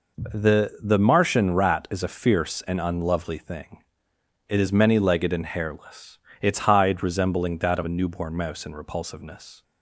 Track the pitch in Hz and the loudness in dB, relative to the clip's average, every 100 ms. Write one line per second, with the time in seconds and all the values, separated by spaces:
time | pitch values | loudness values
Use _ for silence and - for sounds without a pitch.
0 | _ - 120 107 107 107 104 - 104 104 | _ -12 -10 0 4 4 2 -6 0 4
1 | 104 160 175 127 95 90 95 80 - 92 | 6 4 4 2 2 2 2 0 -4 -6
2 | 90 - 123 95 78 - - 92 85 87 | -6 -2 2 2 0 -8 -6 -4 -2 -2
3 | 85 87 85 78 - 82 - - _ _ | 0 -2 -2 -10 -10 -14 -14 -20 _ _
4 | _ _ _ _ _ 101 95 101 107 110 | _ _ _ _ _ 0 2 4 4 4
5 | 95 85 87 87 82 87 80 73 - - | 2 0 0 -4 -6 -6 -6 -10 -18 -20
6 | - - _ - 104 - - 104 95 90 | -20 -20 _ -2 -2 0 4 4 4 0
7 | 95 87 92 90 87 82 87 90 85 85 | -2 -2 -2 -2 -4 -2 -2 -2 -4 -2
8 | 92 85 82 82 82 78 78 76 73 85 | -4 -4 -6 -6 -6 -8 -14 -14 -10 -8
9 | 80 76 80 80 - - _ _ | -8 -14 -16 -18 -20 -20 _ _